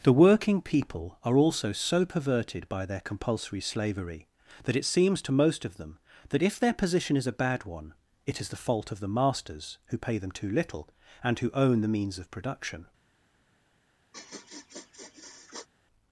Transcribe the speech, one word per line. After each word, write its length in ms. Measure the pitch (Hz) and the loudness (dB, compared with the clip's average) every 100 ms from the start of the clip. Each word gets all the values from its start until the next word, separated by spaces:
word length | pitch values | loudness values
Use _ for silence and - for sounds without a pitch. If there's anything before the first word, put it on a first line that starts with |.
The 100 | - | 6
working 500 | 127 180 214 - 196 | 10 10 8 4 0
people 560 | - 147 - 85 85 - | 2 0 0 -8 -10 -6
are 140 | 123 131 | 2 4
also 340 | 156 151 110 | 4 2 -4
so 340 | 98 - 175 | -4 0 0
perverted 640 | 180 175 139 123 110 90 82 | 0 -2 0 0 -2 -8 -6
by 200 | 98 95 | -6 -4
their 140 | 95 | -6
compulsory 600 | - 104 - 110 - 98 | -6 -6 -2 -2 -4 -8
slavery 640 | - 113 107 101 87 80 - _ _ - | -6 -4 -4 -4 -8 -10 -16 _ _ -10
that 120 | - | -4
it 100 | 127 | -2
seems 360 | 139 - 190 185 | 0 2 2 2
to 100 | - | 0
most 320 | 135 156 156 | 4 4 2
of 140 | 110 - | -8 -10
them 220 | 78 80 _ - - | -16 -16 _ -20 -4
that 120 | 143 | 0
if 180 | 185 - | 0 2
their 140 | 240 | 0
position 420 | 226 185 175 - | 2 0 0 2
is 120 | 139 127 | 0 0
a 120 | - | -2
bad 260 | 127 127 | -2 -2
one, 280 | - 82 78 - _ _ | -6 -12 -14 -20 _ _
it 160 | - - | -8 -6
is 80 | 101 | -8
the 60 | |
fault 400 | - - 113 - | -6 -2 -2 -2
of 80 | 95 | -8
the 80 | 98 | -4
masters, 680 | 110 135 127 - 78 - - _ | 0 0 0 -10 -14 -14 -18 _
who 100 | 123 | -6
pay 200 | - 110 | -4 -4
them 140 | 95 | -4
too 180 | - 101 | -6 -2
little, 400 | 123 165 78 - _ _ - | -2 -2 -8 -12 _ _ -6
and 160 | 123 113 | -4 -2
who 120 | 123 | -2
own 280 | 135 135 117 | 2 4 4
the 120 | 107 | 2
means 240 | 107 98 92 | 0 -2 -6
of 140 | 90 | -12
production. 560 | - 92 139 - 82 87 _ _ _ _ _ _ _ _ _ _ _ _ - - - - 285 - - - - - - - - - - - _ _ _ _ | -10 -8 -8 -10 -10 -16 _ _ _ _ _ _ _ _ _ _ _ _ -20 -18 -18 -18 -20 -18 -20 -20 -20 -20 -20 -20 -20 -18 -18 -18 _ _ _ _